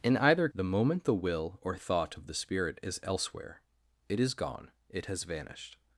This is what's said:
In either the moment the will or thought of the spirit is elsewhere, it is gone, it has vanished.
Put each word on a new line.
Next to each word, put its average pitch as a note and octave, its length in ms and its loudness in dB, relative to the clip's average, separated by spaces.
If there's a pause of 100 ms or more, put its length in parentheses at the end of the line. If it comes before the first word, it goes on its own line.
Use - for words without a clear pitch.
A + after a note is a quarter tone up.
In B2 140 6
either D3+ 360 6
the F#2+ 100 -2
moment A2+ 420 2
the C3 80 4
will F2 500 0
or F#2 120 -2
thought F2 420 -2
of D#2 100 -16
the D#2 80 -10
spirit F#2 480 -2
is F#2 180 -6
elsewhere, - 640 -6 (440)
it G#2 120 0
is B2+ 160 2
gone, - 340 -6 (220)
it F2+ 160 -4
has F#2+ 160 -2
vanished. - 560 -8 (200)